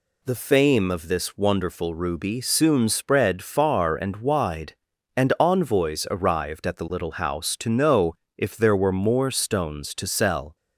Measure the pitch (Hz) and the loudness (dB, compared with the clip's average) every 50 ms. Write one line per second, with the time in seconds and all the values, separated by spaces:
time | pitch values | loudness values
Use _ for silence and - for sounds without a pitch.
0 | _ _ _ _ _ 131 123 - - - 143 135 139 147 139 110 95 92 90 85 | _ _ _ _ _ -6 -6 -6 0 4 4 6 6 6 4 4 2 0 -2 -4
1 | 80 80 90 87 - - - - 98 101 101 95 92 87 - - 87 85 82 80 | -2 -4 -2 -2 -2 -6 -4 0 0 2 2 2 0 -2 -4 -4 -6 -6 -4 -4
2 | 87 87 87 78 - 95 110 127 127 - - - 151 160 151 131 113 110 - - | -4 -4 -4 -4 -4 -4 -6 -4 -2 -2 2 4 4 4 4 4 2 2 0 -2
3 | - - 139 139 123 98 90 92 - - - 139 147 156 135 101 87 80 80 - | 0 0 2 4 4 2 0 -2 -8 -4 0 0 2 2 2 2 0 0 0 -2
4 | 90 98 95 104 113 135 151 147 123 95 82 80 80 - _ _ _ _ _ _ | -4 -6 -6 -6 -4 -2 -2 0 -2 -2 -4 -6 -10 -14 _ _ _ _ _ _
5 | _ _ _ 127 131 131 - - 151 170 185 190 175 - 110 95 85 78 76 - | _ _ _ 0 2 2 4 2 4 2 4 2 2 2 2 2 2 0 -2 -6
6 | - - 104 92 92 95 85 78 76 73 78 - - 90 85 - 85 82 90 87 | -4 -6 -4 0 0 0 0 0 -2 -6 -10 -6 -6 -6 -6 -6 -8 -6 -6 -6
7 | 87 80 - - 87 73 69 78 - - - _ - 117 113 123 143 160 139 107 | -6 -6 -6 -4 -4 -4 -4 -4 -6 -8 -8 _ -4 -2 0 2 4 4 4 4
8 | 87 82 - _ _ _ _ - - 104 - - 113 110 104 95 98 95 92 95 | 2 0 -2 _ _ _ _ -8 -6 -6 0 2 4 4 4 4 2 2 0 0
9 | 98 107 120 127 135 131 - - - - - 98 87 78 76 73 73 - - - | 0 0 0 0 0 -2 -2 -4 -4 -2 -2 -2 -2 -4 -6 -8 -10 -10 -10 -10
10 | 101 92 - - 113 98 85 71 65 76 _ _ _ _ _ | -8 -6 -2 0 0 0 0 -2 -6 -10 _ _ _ _ _